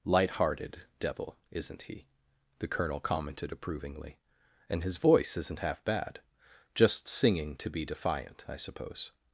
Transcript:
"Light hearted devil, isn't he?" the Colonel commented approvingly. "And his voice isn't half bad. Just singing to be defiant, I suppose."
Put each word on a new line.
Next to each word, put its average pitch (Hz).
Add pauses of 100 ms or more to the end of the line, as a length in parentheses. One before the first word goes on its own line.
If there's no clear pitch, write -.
"Light 92
hearted 76 (180)
devil, - (140)
isn't -
he?" - (500)
the -
Colonel 76
commented 73
approvingly. 73 (500)
"And 82
his 90
voice -
isn't 82
half -
bad. - (520)
Just -
singing 78
to -
be 78
defiant, 76
I -
suppose." - (220)